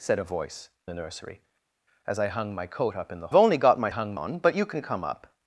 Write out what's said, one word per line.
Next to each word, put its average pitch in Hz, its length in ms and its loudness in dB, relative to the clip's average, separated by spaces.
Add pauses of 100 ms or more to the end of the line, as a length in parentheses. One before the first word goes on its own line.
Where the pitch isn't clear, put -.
said 107 160 2
a 98 60 -4
voice 85 460 -6 (160)
the 90 80 -10
nursery, 85 460 -10 (680)
as 101 100 -2
I 104 120 0
hung 104 260 -4
my 90 120 -6
coat 107 280 -4
up 90 160 -8
in 87 80 -10
the 85 160 -8
only 202 220 8
got 127 240 6
my 110 100 0
hung 104 260 -4
on, 98 240 -6
but 165 160 4
you 202 100 0
can 160 160 -4
come 101 240 -6
up." 67 220 -6 (200)